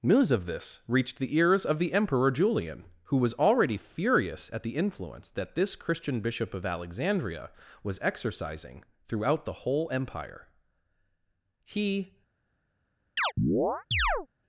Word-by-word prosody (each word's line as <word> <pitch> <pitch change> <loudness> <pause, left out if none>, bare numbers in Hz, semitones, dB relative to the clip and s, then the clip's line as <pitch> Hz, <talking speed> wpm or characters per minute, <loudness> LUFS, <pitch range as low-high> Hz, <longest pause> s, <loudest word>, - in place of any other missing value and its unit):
News 245 +6 +6
of 100 -8 +2
this - - -6
reached 125 +2 +1
the 135 +2 -3
ears 185 +4 +6
of 155 - +1
the 175 +1 -1
Emperor 135 -10 +4
Julian, 135 - 0 0.2
who 140 - +1
was 120 -2 +2
already - - +4
furious - - 0
at - - -7
the 115 +1 -5
influence 190 +5 -4
that - - -7
this 190 +4 +1
Christian 165 -8 -3
Bishop 115 -1 -3
of 95 - -7
Alexandria 85 - -3 0.3
was 95 -2 -4
exercising 60 - -4 0.2
throughout 140 +8 0
the - - -8
whole 150 +6 -1
empire. 130 0 -6 1.1
He 200 -2 -3
135 Hz, 125 wpm, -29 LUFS, 115-180 Hz, 1.1 s, News